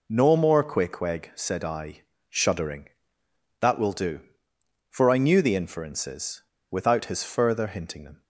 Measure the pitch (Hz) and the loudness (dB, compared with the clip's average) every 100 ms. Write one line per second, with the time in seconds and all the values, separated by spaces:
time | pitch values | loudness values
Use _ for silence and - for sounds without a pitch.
0 | _ 113 139 160 156 151 143 - 87 - | _ 2 4 6 6 4 4 -2 -2 -2
1 | 87 82 - - - 87 82 80 78 78 | -4 -4 -8 -12 -6 -6 -4 -6 -10 -16
2 | _ _ _ - - 87 78 73 - _ | _ _ _ -2 0 0 -4 -8 -14 _
3 | _ _ _ _ _ _ 120 127 107 92 | _ _ _ _ _ _ 0 2 -2 -2
4 | 90 73 _ _ _ _ _ _ _ - | -6 -6 _ _ _ _ _ _ _ 2
5 | 127 127 139 190 143 95 85 - 78 - | 4 4 4 4 4 0 -2 -8 -10 -10
6 | 69 69 - - _ _ _ 92 113 120 | -10 -10 -12 -12 _ _ _ -2 2 0
7 | - 95 - - 120 110 107 95 82 85 | 0 -8 -6 0 0 0 -4 -8 -10 -14
8 | 71 71 | -16 -20